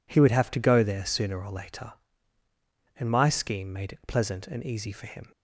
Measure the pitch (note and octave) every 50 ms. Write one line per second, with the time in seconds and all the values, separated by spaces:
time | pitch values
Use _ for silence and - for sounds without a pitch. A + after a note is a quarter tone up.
0 | _ _ - D3+ D3 C3 A2 B2+ B2+ - - B2+ A2 B2+ B2 A#2 A2 G#2 G2 G2
1 | F#2+ - - - A2 G2 F#2+ F#2 F#2 G2+ G2 F#2+ F#2 - - - - - - _
2 | _ _ _ _ _ _ _ _ _ _ _ _ _ _ _ _ _ _ _ -
3 | B2+ A#2 A#2 B2 C#3 D3+ - - - - A2 F#2+ F#2+ F#2+ F#2+ F#2+ G2 G2 - _
4 | _ - - B2 A2 - F#2 F#2 - - E3 A#2 - C#3 A#2 G#2+ G#2 G#2+ G2 -
5 | - A2+ - - - - _ _